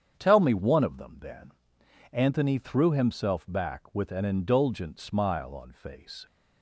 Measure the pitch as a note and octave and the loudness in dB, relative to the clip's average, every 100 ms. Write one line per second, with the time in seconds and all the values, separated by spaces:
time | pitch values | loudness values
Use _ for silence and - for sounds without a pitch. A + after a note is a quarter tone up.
0 | _ _ F#3+ G#3 D#3 G2+ G2+ D#3 G2+ C2+ | _ _ 4 6 6 2 2 2 2 -4
1 | A#2+ - - - - _ _ _ _ _ | -16 -16 -16 -16 -20 _ _ _ _ _
2 | - A#2+ C3 C#3+ C#3 C3 - B2+ E3+ C#3+ | -10 0 0 2 0 -2 -2 2 2 4
3 | B2 - G#2 F2+ - F#2 E2+ - - G2+ | 0 0 -2 -2 -4 -4 -4 -8 -8 -6
4 | G2 F#2 G2+ G2 F2 B2+ C#3+ G#2 E2 - | -4 -2 -2 -2 2 2 2 -2 -10 -12
5 | - G#2 G2+ E2 C2 C2+ B1 - C#2+ C2+ | -6 -2 0 -2 -6 -14 -16 -16 -16 -16
6 | - - - _ _ _ | -18 -20 -20 _ _ _